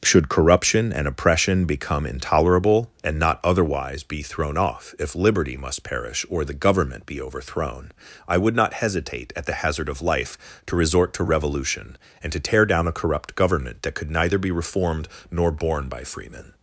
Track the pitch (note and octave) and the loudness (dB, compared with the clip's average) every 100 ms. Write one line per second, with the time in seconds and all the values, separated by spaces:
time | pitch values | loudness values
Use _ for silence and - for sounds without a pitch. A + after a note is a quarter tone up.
0 | - F#2+ D2+ - D#2+ F2 - A2 A2+ D#2 | 6 4 4 4 6 6 4 0 0 -2
1 | C#2+ C2 F2 D#2+ - F#2 E2+ C#2 - D2 | -4 0 2 4 2 2 2 -2 -2 -2
2 | C#2+ C2 - D2+ E2+ F2+ G2 G#2+ A#2 _ | -2 -6 0 4 6 4 4 2 2 _
3 | E2 D#2 D#2+ - E2+ F2+ D#2+ C#2 C2+ C#2 | -4 0 0 2 2 2 2 0 -4 -10
4 | - D#2 D2+ - D2+ D2+ F#2 - - - | -10 -10 -8 -6 -4 0 -2 -4 -16 -8
5 | D2+ E2+ G2+ G2+ C2 C2 C2 - - B1+ | -6 2 2 2 -4 -6 -10 -10 -8 -8
6 | A#1 - - F2 C#2+ C#2+ G2 F#2+ C#2 A1+ | -6 -8 -6 -4 -4 0 2 2 0 -6
7 | - C#2 C2 C2 - F2 D2 B1 C2+ - | -10 -10 -8 -10 -8 -6 -6 -8 -16 -20
8 | - - - F2 A2 A#2 A2 - A2+ F#2+ | -20 -20 -2 2 2 2 0 0 -2 -2
9 | C#2 B1 B1+ - C#2+ - D#2+ D2 D2 C#2 | -6 -10 -10 -8 -6 -2 -2 -2 -6 -4
10 | E2 C#2+ A#1 - - - - F2 D#2+ F2+ | -2 0 -2 -12 -20 -18 -2 0 4 4
11 | F2+ - E2 D#2 D2+ C#2+ C2+ - G1+ - | 2 0 0 2 0 -2 -4 -6 -10 -20
12 | - - D#2 D#2+ - A2 G#2+ E2+ E2+ - | -20 -10 -6 -6 2 4 6 4 0 -2
13 | E2 D2 - - F#2 F2 B1+ - C#2+ - | -2 -2 -4 0 2 2 -2 -8 -8 -6
14 | D2 D#2+ F2 G2 F#2+ E2+ D#2+ G2 F2 D#2+ | -4 0 0 0 0 -2 -2 -2 0 -2
15 | D2+ - - E2+ E2+ D2 E2 D2+ C2 B1 | -6 -14 -8 0 0 0 -2 -2 -4 -10
16 | C2 - G1+ - - _ | -10 -14 -14 -18 -20 _